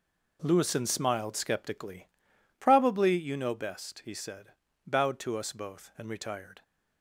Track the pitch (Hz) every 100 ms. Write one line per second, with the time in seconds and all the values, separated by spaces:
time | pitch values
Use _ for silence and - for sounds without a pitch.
0 | _ _ _ _ 147 175 151 139 120 -
1 | 131 117 107 - - 110 - 104 104 92
2 | - _ _ _ _ _ - 269 254 202
3 | 196 180 151 139 123 113 110 90 - -
4 | - 98 - 98 101 _ _ _ - 135
5 | 139 131 - 110 107 104 101 95 - -
6 | 113 107 110 101 95 - _ _ _ _